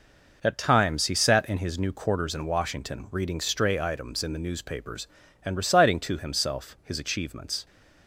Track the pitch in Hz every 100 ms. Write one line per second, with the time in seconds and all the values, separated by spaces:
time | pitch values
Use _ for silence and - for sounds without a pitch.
0 | _ - _ - 110 - - 120 98 78
1 | - 92 - 110 - 95 92 82 95 -
2 | - 95 82 80 78 85 85 76 67 67
3 | - 92 92 82 - - 104 92 82 76
4 | 62 - 82 78 85 87 - 71 64 57
5 | - - - _ 98 92 - 180 147 85
6 | - 85 76 - 78 67 - - - 78
7 | 71 - 80 58 - - - _ _ _